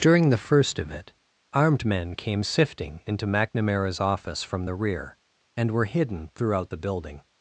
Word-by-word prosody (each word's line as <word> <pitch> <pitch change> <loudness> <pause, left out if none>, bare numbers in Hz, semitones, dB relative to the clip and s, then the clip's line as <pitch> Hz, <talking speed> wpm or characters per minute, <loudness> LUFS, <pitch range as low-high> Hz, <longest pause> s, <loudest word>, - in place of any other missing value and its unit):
During 165 -2 +8
the 120 - +5
first 140 +3 +3
of - - -4
it - - -13 0.4
armed 140 -3 +4
men 90 -5 -1
came 105 -2 -2
sifting 95 - 0
into 105 0 -3
McNamara's 100 -2 +1
office 100 -1 -1
from 95 -2 -5
the 90 0 -4
rear 100 -2 -4 0.4
and 115 -1 +1
were 115 -2 0
hidden 100 - -2
throughout 105 -6 -1
the - - -8
building. 80 -6 -6
105 Hz, 170 wpm, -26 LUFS, 95-120 Hz, 0.4 s, During